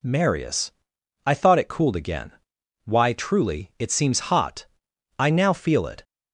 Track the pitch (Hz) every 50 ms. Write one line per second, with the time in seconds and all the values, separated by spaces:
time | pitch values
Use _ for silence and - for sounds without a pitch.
0 | - 123 127 151 175 147 87 73 62 62 - - - - _ _ _ _ _ _
1 | _ _ _ _ _ 139 143 - - 190 180 156 - _ - - 165 135 95 85
2 | 73 - 82 67 55 - - _ _ _ _ _ _ _ _ _ _ 110 107 117
3 | 120 123 117 - - - 196 208 143 95 78 76 95 - _ _ 117 - - -
4 | 151 139 117 - - - 185 160 92 69 - - - _ _ _ _ _ _ _
5 | _ _ _ - 131 151 156 170 190 202 175 - - 165 156 117 82 62 52 -
6 | - _ _ _ _ _